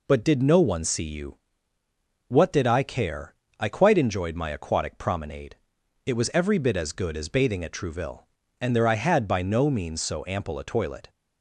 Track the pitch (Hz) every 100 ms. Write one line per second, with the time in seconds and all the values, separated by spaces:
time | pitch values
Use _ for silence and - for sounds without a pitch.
0 | - 135 131 143 135 175 143 82 80 -
1 | 80 76 69 - _ _ _ _ _ _
2 | _ _ _ 127 185 147 123 123 - -
3 | 92 73 73 _ _ _ 110 - 196 208
4 | 123 101 85 82 80 73 - 92 76 _
5 | - 87 73 73 73 - _ _ _ _
6 | - 117 113 165 180 208 127 92 76 -
7 | 90 78 78 131 131 95 82 - 90 80
8 | 78 62 _ _ _ _ 123 120 113 110
9 | 139 160 98 92 92 110 147 123 82 80
10 | - 80 80 98 - 71 - 120 85 65
11 | - _ _ _